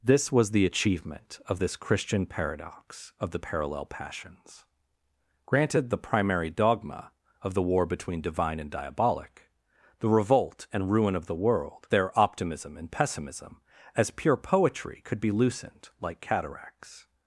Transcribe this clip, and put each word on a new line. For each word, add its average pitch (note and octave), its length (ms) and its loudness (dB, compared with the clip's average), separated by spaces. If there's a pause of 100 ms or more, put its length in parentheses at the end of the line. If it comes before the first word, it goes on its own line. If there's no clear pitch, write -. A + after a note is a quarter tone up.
THIS C3 280 4
was A#2 180 4
the G#2 160 6
achievement F2 800 -2
of F#2+ 140 -2
this - 180 -2
Christian G2 500 0
paradox - 920 -8
of F#2+ 120 -4
the F2 80 -6
parallel D2 460 -4
passions. - 800 -14 (840)
Granted D3 420 -2
the G#2 80 -2
primary F#2+ 540 0
dogma - 600 -2 (300)
of F#2+ 140 -6
the F#2+ 80 2
war F2+ 200 2
between E2+ 380 -4
divine D#2+ 380 -2
and D2 100 -10
diabolic, C#2+ 800 -4 (480)
the A2+ 120 0
revolt A2 640 4
and F#2+ 200 0
ruin G#2 240 4
of E2 100 -4
the E2+ 160 -4
world, F#2+ 480 0
their F#2+ 280 4
optimism E2 600 0
and D#2+ 140 -12
pessimism, - 720 -6 (340)
as C#3 160 2
pure D3 240 2
poetry, - 680 0
could A2 160 -6
be G#2+ 120 2
loosened A2+ 580 0 (100)
like E2+ 200 -6
cataracts. - 880 -6 (180)